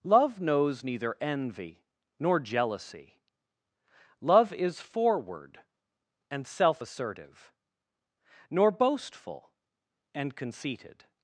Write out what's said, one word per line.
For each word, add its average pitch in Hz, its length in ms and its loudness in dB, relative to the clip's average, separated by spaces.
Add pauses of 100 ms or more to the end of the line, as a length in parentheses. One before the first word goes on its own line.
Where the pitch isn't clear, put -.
Love 226 380 4
knows 147 420 0
neither 117 380 -4
envy 117 640 -6 (340)
nor 170 220 2
jealousy. 107 800 -4 (1040)
Love 196 300 6
is 175 280 -4
forward 92 800 -2 (680)
and 139 160 -8
self 160 380 2
assertive, 101 720 -12 (1000)
nor 196 200 4
boastful 240 840 -4 (600)
and 143 220 -6
conceited. 123 680 -10 (200)